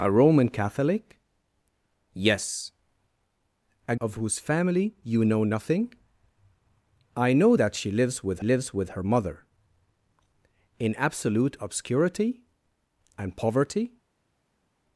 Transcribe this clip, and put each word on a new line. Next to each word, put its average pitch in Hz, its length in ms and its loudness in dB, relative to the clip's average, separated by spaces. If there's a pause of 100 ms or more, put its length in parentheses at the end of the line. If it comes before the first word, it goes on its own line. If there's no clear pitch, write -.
"A 101 80 0
Roman 131 400 6
Catholic?" 139 680 -4 (920)
"Yes." - 600 -2 (1160)
"A - 140 -2
of 107 140 -6
whose 113 260 -4
family 180 640 -2
you 113 200 2
know 110 200 2
nothing?" 151 500 -2 (1200)
"I 123 180 0
know 202 220 6
that 113 240 2
she 104 160 -4
lives 123 320 -2
with 92 180 -4
lives 127 320 -2
with 98 220 -4
her 95 60 -6
mother." 98 420 -2 (1300)
"In 110 160 -2
absolute 127 680 0
obscurity, 180 800 -2 (760)
and 95 180 -8
poverty?" 139 560 -2 (1040)